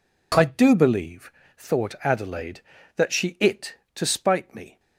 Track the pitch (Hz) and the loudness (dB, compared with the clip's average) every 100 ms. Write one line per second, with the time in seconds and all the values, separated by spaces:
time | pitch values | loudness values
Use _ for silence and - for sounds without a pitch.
0 | _ _ _ - 151 - 262 214 139 107 | _ _ _ 2 2 4 4 6 4 2
1 | 82 87 - _ _ _ - 139 107 - | -4 -16 -20 _ _ _ -4 -4 -4 -6
2 | 139 120 98 87 82 87 _ _ _ - | -4 -4 -4 -10 -10 -14 _ _ _ -4
3 | 165 - 180 - 202 - - - _ - | -2 -2 -6 0 -2 -2 -16 -20 _ -8
4 | 156 - 196 185 - - 85 _ _ | -6 -2 0 -2 -4 -20 -20 _ _